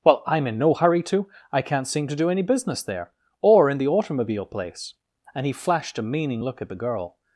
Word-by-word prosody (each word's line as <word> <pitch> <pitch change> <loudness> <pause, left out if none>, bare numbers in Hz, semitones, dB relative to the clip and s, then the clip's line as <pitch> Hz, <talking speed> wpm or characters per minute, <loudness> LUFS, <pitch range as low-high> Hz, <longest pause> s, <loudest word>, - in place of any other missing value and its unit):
Well, 155 -3 +6
I'm 155 -4 +1
in 110 -2 -4
no 155 +5 +5
hurry 170 +3 +3
to. 195 +3 -1 0.2
I 135 - +2
can't 135 -1 -2
seem 150 +1 -2
to 145 - -5
do 160 +3 +1
any 185 +2 +1
business 255 +6 -1
there, - - -7 0.3
or 210 -9 +8
in 140 - -1
the 135 0 0
automobile 125 - 0
place," - - -9 0.4
and 130 - -4
he 140 - -1
flashed 165 +4 -2
a - - -2
meaning 125 0 -3
look 130 +1 -6
at - - -9
the - - -10
girl. 115 -7 -5
145 Hz, 230 wpm, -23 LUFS, 130-170 Hz, 0.4 s, or